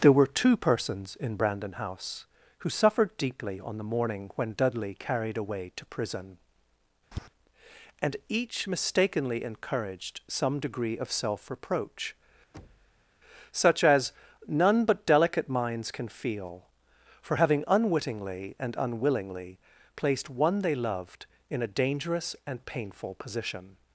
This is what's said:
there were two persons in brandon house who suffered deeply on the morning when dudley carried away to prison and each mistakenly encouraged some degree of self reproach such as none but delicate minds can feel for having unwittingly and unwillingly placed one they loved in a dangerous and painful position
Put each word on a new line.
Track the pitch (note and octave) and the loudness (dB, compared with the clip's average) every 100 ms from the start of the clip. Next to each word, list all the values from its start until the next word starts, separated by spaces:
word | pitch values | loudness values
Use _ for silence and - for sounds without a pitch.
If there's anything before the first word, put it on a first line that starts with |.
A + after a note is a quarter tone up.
there | D3+ | 10
were | C3+ C3+ | 8 6
two | - B3+ A#3+ | 4 4 4
persons | B2+ A#2+ - G2 G2 - | 4 2 0 -6 -8 -8
in | B2+ | -6
brandon | G2+ A2 G2+ G2+ | 0 0 0 -8
house | F#2 G#2 F#2+ - - - _ _ _ | -6 -8 -8 -12 -12 -16 _ _ _
who | E3+ | -6
suffered | - G#3+ - G#3 - | 4 4 6 0 0
deeply | C3+ - G#2 F#2+ | -4 -2 -6 -6
on | A2+ G#2+ | -8 -8
the | |
morning | G#2+ A#2 A#2 G2+ G2 | -2 0 0 -2 -8
when | - A2+ G#2 | -4 -4 0
dudley | C3 A2+ G2+ | 0 0 -8
carried | F#2+ - B2 A2 A2 | -8 -4 -2 -2 -4
away | G#2 G2+ F#2 | -6 -6 -8
to | - | -14
prison | - - A2+ G#2 F#2+ F#2 _ _ _ _ _ _ _ - - _ _ _ - - - _ | -12 -6 -6 -6 -10 -18 _ _ _ _ _ _ _ -12 -12 _ _ _ -20 -20 -20 _
and | D3 - _ | -4 -4 _
each | G#3+ A#3+ - G3 | -4 -4 -8 -6
mistakenly | F3+ - - F#3+ E3 C3+ A#2 | -4 0 2 2 0 -2 -4
encouraged | A#2+ G#2+ - C3 G#2 F#2+ - - - | -6 -10 -4 -4 -4 -8 -12 -14 -10
some | - C#3 C#3+ | -2 -2 0
degree | C3 A#2 A2+ A2+ | -4 -2 -2 -2
of | B2+ | -4
self | - A#2 G#2 - | -4 -2 -4 -6
reproach | C3+ - E3+ G#2 - - - _ _ _ - - _ _ _ _ _ - - - | -12 -2 -2 -2 -8 -10 -10 _ _ _ -20 -20 _ _ _ _ _ -20 -20 -12
such | - F3+ E3 | 4 4 6
as | D#3+ C#3+ B2 - - _ - | 6 6 4 -10 -20 _ -4
none | D3+ F#3 A3+ | 4 4 4
but | A3 - - | 4 2 6
delicate | D3+ E3+ - - | 6 6 2 -2
minds | C3 A#2+ A#2 A2 | -2 -2 -4 -6
can | - A#2+ | -8 -10
feel | - C3 G#2 F2+ F2+ _ _ _ _ _ - | -6 -4 -4 -8 -12 _ _ _ _ _ -20
for | - | -4
having | C3 D#3 D3 D#3 | 2 4 4 4
unwittingly | G3+ A3+ D#3+ C#3 G#2+ G2 F#2 G2 - | 2 4 0 -2 -6 -8 -8 -10 -6
and | B2 A#2+ | -6 -2
unwillingly | B2+ A#2 C#3 B2 G2 F#2 F2+ F#2 _ _ _ | -2 0 2 0 -2 -8 -10 -16 _ _ _
placed | - C#3+ C3+ - | -4 -2 -2 -4
one | B2+ D#3 G3+ | 0 0 2
they | F3+ | 0
loved | C#3 A#2 F#2 F2+ - - _ _ | 0 -2 -2 -6 -16 -20 _ _
in | C3 | -4
a | A2+ | -2
dangerous | G2 C3 C#3+ E3 E3+ - - | 0 0 0 -2 -4 -4 -10
and | - B2 - | -10 -10 -8
painful | C3+ G#2 - G2+ | -8 -8 -8 -10
position | F#2+ B2+ A2 - F#2+ F#2+ F#2+ _ | -10 -8 -6 -6 -8 -14 -20 _